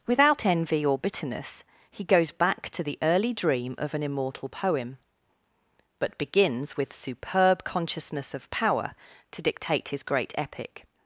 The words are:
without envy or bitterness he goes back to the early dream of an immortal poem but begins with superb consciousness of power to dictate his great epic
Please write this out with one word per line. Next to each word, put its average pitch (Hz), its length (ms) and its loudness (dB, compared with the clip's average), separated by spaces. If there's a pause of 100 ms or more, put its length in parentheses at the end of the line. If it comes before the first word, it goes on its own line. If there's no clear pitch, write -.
without 285 380 4
envy 165 400 2
or 139 120 4
bitterness - 640 -6 (260)
he - 140 -10
goes 170 280 6
back - 380 0
to - 140 -4
the 147 180 -4
early 190 320 2
dream 131 440 0
of 147 160 -4
an 151 100 -2
immortal 139 460 -4
poem 135 480 -2 (1000)
but - 180 -2
begins 147 580 2
with 135 160 -2
superb 185 720 2
consciousness 160 720 -4
of - 160 -10
power 170 460 0 (340)
to - 120 -12
dictate - 480 -2
his 139 120 -4
great - 340 -2
epic - 500 -8 (200)